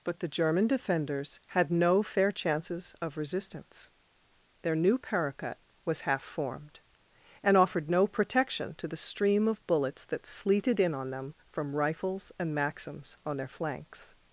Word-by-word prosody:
But 175 -1 -4
the 175 - -3
German 165 +6 +3
defenders 155 - -1
had 180 -2 +2
no 175 +3 +5
fair 200 -2 +2
chances 170 0 -3
of 165 -3 -5
resistance. 185 - -5 0.7
Their 165 -2 0
new 185 +9 +5
parapet 145 - -3 0.3
was 160 -2 -1
half 135 -1 0
formed 150 0 -7 0.6
and 200 -1 +7
offered 180 -4 +5
no 180 +3 +6
protection 215 -1 +1
to 165 - -6
the 165 - -7
stream 205 +5 +3
of 220 -1 -1
bullets 145 -5 +1
that - - -5
sleeted 205 +3 +3
in 180 -4 +4
on 135 -1 -5
them 135 +3 -7
from 145 -2 -4
rifles 165 +6 -1
and 170 -4 -2
maxims 145 0 -2
on 150 -2 -3
their 135 0 -4
flanks. - - -7
170 Hz, 155 wpm, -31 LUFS, 150-195 Hz, 0.7 s, and